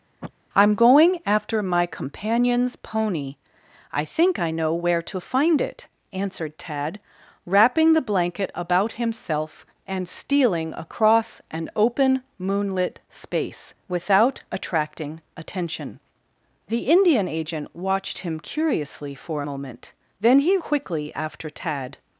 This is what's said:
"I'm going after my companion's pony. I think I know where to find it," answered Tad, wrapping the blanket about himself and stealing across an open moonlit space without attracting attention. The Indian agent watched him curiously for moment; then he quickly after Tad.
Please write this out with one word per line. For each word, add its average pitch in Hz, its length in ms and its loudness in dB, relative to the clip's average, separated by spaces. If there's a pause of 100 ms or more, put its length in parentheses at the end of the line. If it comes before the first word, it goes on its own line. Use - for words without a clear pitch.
(540)
"I'm 208 200 4
going 294 520 6
after 214 360 -2
my 175 240 0
companion's 240 880 -2
pony. 180 600 -4 (540)
I 151 140 -4
think 349 340 2
I 165 120 0
know 160 240 0
where 170 300 0
to - 140 -8
find 285 440 2
it," - 260 -6 (240)
answered 185 460 -6
Tad, 156 420 -6 (460)
wrapping 247 480 4
the 311 100 4
blanket 185 500 0
about 180 400 0
himself 170 720 -4 (220)
and 185 180 -4
stealing 185 680 0
across 220 680 0 (100)
an 165 240 -6
open 254 480 2 (160)
moonlit 190 680 -2
space - 680 -6 (140)
without 202 540 2 (100)
attracting 156 680 -4 (160)
attention. 156 600 -6 (680)
The 226 220 -2
Indian 311 400 4
agent 160 440 -6
watched 190 440 -4
him 165 200 -4
curiously 156 760 -4
for 151 320 -6
moment; 139 480 -10 (260)
then 247 200 6
he 359 200 2
quickly 175 560 -4
after 156 340 -8
Tad. 143 480 -6 (220)